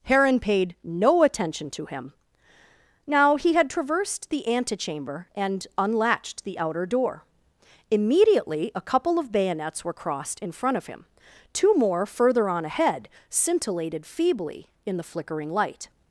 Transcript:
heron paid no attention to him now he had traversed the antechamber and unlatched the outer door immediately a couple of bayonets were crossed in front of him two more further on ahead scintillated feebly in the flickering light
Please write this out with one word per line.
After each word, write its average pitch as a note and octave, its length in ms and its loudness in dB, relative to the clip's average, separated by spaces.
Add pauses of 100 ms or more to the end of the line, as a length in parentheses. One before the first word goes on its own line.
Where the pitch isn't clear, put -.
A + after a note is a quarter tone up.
heron C4 360 4
paid F#3+ 440 0
no A3+ 400 4
attention D#3+ 480 -2
to D#3 140 -10
him C#3 280 -12 (920)
now C#4+ 280 6
he E4+ 180 2
had D#4 160 4
traversed E4 600 -4
the B3 240 -2
antechamber E3+ 800 -6
and G3 320 -4 (100)
unlatched G#3+ 680 -2
the G3 140 -10
outer E3 280 -4
door A#3+ 400 -2 (640)
immediately G#3+ 840 2
a F3+ 80 -6
couple E4+ 380 0
of C4+ 120 -6
bayonets F3+ 520 -2
were F3 100 -6
crossed - 460 -6
in E3+ 120 -8
front B3 260 -2
of - 100 -6
him - 180 -16 (480)
two G#4 220 4
more G3+ 300 2
further A#3+ 440 2
on E3+ 160 -2
ahead D#3 440 -2 (200)
scintillated E3+ 760 -2
feebly B3+ 600 -2 (180)
in F#3+ 120 -4
the E3 60 -6
flickering D#3 480 -8
light F#3 380 -4 (220)